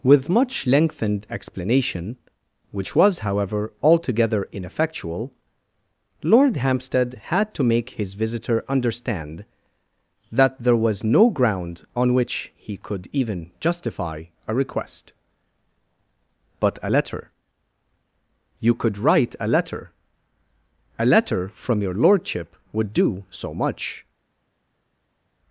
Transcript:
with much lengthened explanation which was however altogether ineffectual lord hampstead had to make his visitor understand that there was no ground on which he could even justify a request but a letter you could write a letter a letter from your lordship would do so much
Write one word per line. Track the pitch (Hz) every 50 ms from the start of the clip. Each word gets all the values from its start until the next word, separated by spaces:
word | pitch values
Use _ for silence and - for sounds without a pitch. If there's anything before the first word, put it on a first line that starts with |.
| -
with | 123 143 139 123 -
much | 175 226 269 247 - - -
lengthened | 123 131 147 165 156 - - 117 104 104 98 - -
explanation | 117 113 - - _ 95 92 98 123 139 123 - - 87 85 98 127 _ _ _ _ _ _ _ _ _ _ _
which | - 101 98 - -
was | - 185 208 185 -
however | 104 107 98 101 101 95 107 104 104 113 _ _ -
altogether | 151 170 165 - - 110 110 113 107 113 104 98 -
ineffectual | - 101 90 85 - - 160 156 - - - 85 82 90 120 135 _ _ _ _ _ _ _ _ _ _ _ _ _ _ _ _ _ _ -
lord | 156 208 254 285 277 196
hampstead | 135 120 135 127 123 - - - 127 127 123 123 - -
had | - 160 190 214 208 _
to | - 135
make | 120 117 120 117 -
his | - - 104 95 95
visitor | 98 110 110 117 117 - - 117 113 -
understand | - 139 135 120 120 110 - _ - 107 85 78 76 80 90 104 _ _ _ _ _ _ _ _ _ _ _ _ _ _ _ _ _
that | 113 123 135 131 135 -
there | 117 123 120
was | 113 113 113 104 95 -
no | 107 120 170 220 247
ground | 170 135 127 110 101 92 87 85 85 - - _ _
on | 123 127 123 123
which | 127 123 - - - - - _
he | _ _ - 101
could | 92 - - 104 95 90 - -
even | 143 123 110 101 90 80 - _ _
justify | - 165 175 - - 131 - - 92 82 80 78 82 - _ _ _
a | - 113
request | 127 135 131 - - - - - - - - _ _ _ _ _ _ _ _ _ _ _ _ _ _ _ _ _ _ _ _ _ _ _ _ _ _ _ _ _ _
but | 107 101 98 -
a | -
letter | 101 113 143 147 - - - - _ _ _ _ _ _ _ _ _ _ _ _ _ _ _ _ _ _ _ _ _ _ _ _ _ _
you | _ 113 117 120
could | 120 - 113 101
write | 101 104 143 185 170 123 120 -
a | - 110
letter | 107 123 170 175 - - 82 - - _ _ _ _ _ _ _ _ _ _ _ _ _ _ _ _ _ _ _ _ _ -
a | 117
letter | 123 156 220 226 - 120 95 90
from | 98 - - - - 117 104
your | 101 92 90
lordship | 98 131 175 208 92 - - - 87 82 _ _ _ _ _
would | - 107 107 101 107
do | 170 196 139 95 95 95 _
so | - - - 82
much | 78 90 127 147 113 - - - - - _ _ _ _ _ _ _ _ _ _ _ _ _ _ _ _ _ _ _ _ _ _ _ _ _ _ _ _ _ _